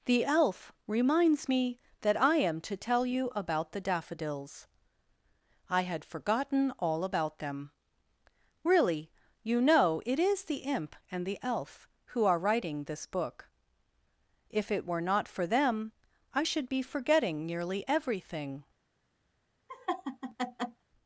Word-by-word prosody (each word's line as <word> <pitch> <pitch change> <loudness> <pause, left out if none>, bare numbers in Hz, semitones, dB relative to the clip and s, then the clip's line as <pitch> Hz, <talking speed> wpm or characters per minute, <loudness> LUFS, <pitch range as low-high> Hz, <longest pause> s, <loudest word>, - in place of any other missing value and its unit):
The 245 -1 +4
Elf 290 - +2
reminds 295 +8 +4
me 255 -2 +1 0.2
that 210 0 +3
I 285 +6 +6
am 165 - +2
to 200 +5 -5
tell 245 +5 +1
you 255 0 -1
about 165 -5 -2
the 200 - -6
daffodils. 160 -6 -4 1.0
I 180 0 +3
had 175 -4 -5
forgotten 270 - 0
all 165 0 0
about 160 -5 -1
them. 145 -1 -7 0.9
Really, 175 - +4 0.3
you 235 +2 +1
know 185 - +6
it 255 +3 0
is 385 +3 +2
the 300 -3 -4
Imp 265 - -3 0.2
and 180 -1 -4
the 195 +1 -3
Elf 250 -1 -4 0.2
who 230 -4 0
are 180 -3 +5
writing 175 -7 0
this 155 0 -7
book. 185 - -5 1.0
If 215 -1 -2
it 200 -3 -1
were 170 -1 -1
not 195 +4 +1
for 180 - -3
them 225 0 +2 0.4
I 275 +3 +2
should 310 -5 -1
be 265 0 0
forgetting 260 - +1
nearly 175 +4 -4
everything. 175 - -2
210 Hz, 130 wpm, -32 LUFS, 170-260 Hz, 1.0 s, I